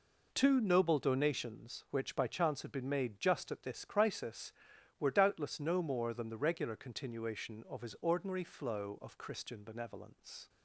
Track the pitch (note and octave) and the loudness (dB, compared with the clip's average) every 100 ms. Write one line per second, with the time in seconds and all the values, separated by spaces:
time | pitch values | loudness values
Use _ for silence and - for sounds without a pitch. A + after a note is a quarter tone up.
0 | _ _ _ - C#4 C4+ G#3 F3+ E3+ D3+ | _ _ _ 4 6 6 6 6 6 4
1 | C#3 C3 D3+ - A#2+ A2 A2+ - - C3+ | 4 4 2 0 -6 -8 -12 -14 -4 -2
2 | - - B2+ - E3 D3 - C3+ B2+ C#3+ | 0 0 0 2 0 0 -6 -4 -2 0
3 | B2+ G2+ D3 C#3 - D3 C3+ - - G#3 | 0 0 2 2 -2 -8 -6 -8 -2 2
4 | G#3+ - A#2 - - _ - - _ _ | 2 2 -8 -8 -14 _ -20 -20 _ _
5 | C#3+ E3 G3 G3 C#3+ - D3 F3+ D#3+ B2+ | 2 6 6 4 -6 -2 0 0 0 0
6 | A#2 A#2 A2+ A2 D3 E3+ C3+ A2 C3 - | 0 -2 -4 0 0 0 -4 -4 -8 -6
7 | B2+ A#2 A2+ G#2+ - A2 A#2+ C3+ A#2 - | -6 -4 -4 -4 -8 -10 -10 -8 -8 -2
8 | E3 E3+ F#3 F#3 F3+ - C3 G#2+ G2+ G#2 | 0 0 -2 -6 -6 -6 -2 -2 -4 -8
9 | A#2 - - B2 - A2 G#2 A2+ A#2 G2 | -12 -12 -10 -10 -10 -12 -10 -8 -8 -10
10 | G2 - - - - _ | -14 -18 -18 -16 -18 _